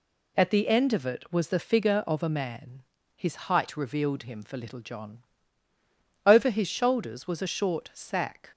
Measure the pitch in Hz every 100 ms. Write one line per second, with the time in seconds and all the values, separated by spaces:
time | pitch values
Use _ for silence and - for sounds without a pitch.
0 | _ _ _ - 180 202 - 226 269 214
1 | 127 123 - 175 160 165 - 226 214 202
2 | - 156 165 151 127 117 - 131 _ _
3 | _ _ 185 - - 180 - - 131 147
4 | 147 139 117 110 104 131 120 127 110 110
5 | 107 110 _ _ _ _ _ _ _ _
6 | _ _ 196 220 254 202 190 - 247 254
7 | 123 117 - 165 185 - 196 165 - -
8 | - 185 151 - -